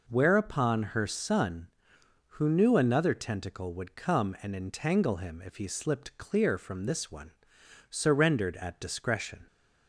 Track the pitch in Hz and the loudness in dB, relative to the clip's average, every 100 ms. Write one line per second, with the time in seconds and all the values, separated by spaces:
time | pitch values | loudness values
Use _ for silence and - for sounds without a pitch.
0 | _ 117 151 202 208 151 120 110 104 113 | _ 2 4 4 2 0 2 2 0 -2
1 | 104 - - 208 104 85 87 _ _ _ | -2 -4 -2 0 0 -4 -14 _ _ _
2 | _ _ _ - 151 160 226 220 123 127 | _ _ _ -2 0 4 6 6 4 4
3 | 165 117 - 101 92 - 92 87 90 - | 2 -2 -4 -6 -6 -8 -8 -8 -10 -6
4 | - 160 101 92 101 95 92 - 151 196 | -2 0 0 -4 -8 -6 -8 -6 0 2
5 | 160 90 90 80 92 - 98 - - 143 | 2 -2 -6 -10 -14 -8 -8 -4 -4 -4
6 | - - - 208 202 95 - 95 101 165 | -6 -16 -4 0 2 0 -4 -6 -4 -4
7 | - 78 76 _ _ _ - - _ - | -6 -12 -16 _ _ _ -20 -20 _ -2
8 | 156 143 160 135 92 - 90 - 87 - | 2 6 6 4 0 -2 -10 -8 -10 -6
9 | - 107 - - - _ _ _ | -2 -2 -4 -14 -20 _ _ _